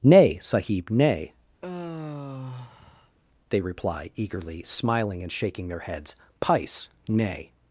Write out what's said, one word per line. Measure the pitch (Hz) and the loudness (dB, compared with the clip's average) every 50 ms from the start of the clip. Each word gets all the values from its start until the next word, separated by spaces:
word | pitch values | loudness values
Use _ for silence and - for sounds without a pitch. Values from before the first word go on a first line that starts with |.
| - | 10
"Nay, | 135 170 196 170 98 76 90 | 10 10 10 10 8 4 0
Sahib, | - - - 104 - - 104 92 87 - | -2 0 0 0 0 0 -4 -4 -2 0
nay," | 110 120 143 151 104 80 78 - _ _ _ _ _ _ - 180 180 175 175 170 165 160 156 151 147 143 143 139 135 131 131 127 127 123 123 120 - - - - - _ _ _ _ _ _ _ _ _ _ _ | 2 2 4 2 2 -2 -6 -12 _ _ _ _ _ _ -12 -12 -10 -10 -10 -10 -10 -10 -10 -10 -10 -12 -12 -12 -12 -12 -12 -12 -12 -14 -16 -18 -20 -20 -20 -20 -20 _ _ _ _ _ _ _ _ _ _ _
they | - 101 | -2 -2
reply, | 87 92 90 - - 95 82 73 73 - _ | 0 -2 -8 -4 -4 -4 -4 -4 -10 -12 _
eagerly, | - 110 95 - 95 85 82 82 85 | -8 -6 -6 -6 -8 -8 -10 -12 -10
smiling | - - - - - 117 113 117 110 104 95 87 | -4 -4 -2 0 0 0 0 0 0 -2 -4 -6
and | 90 82 | -8 -8
shaking | - - 113 98 - - 90 90 | -6 -4 -4 -4 -4 -6 -8 -8
their | 85 82 | -8 -10
heads, | - - 76 73 73 - - _ - _ _ _ | -8 -10 -10 -10 -10 -14 -16 _ -20 _ _ _
"pice, | - - 175 135 73 - - - - - _ _ _ | 0 2 2 0 0 -2 -4 -4 -4 -8 _ _ _
nay." | - 107 110 113 98 80 76 71 - _ _ _ _ | 0 0 0 0 0 -4 -10 -14 -18 _ _ _ _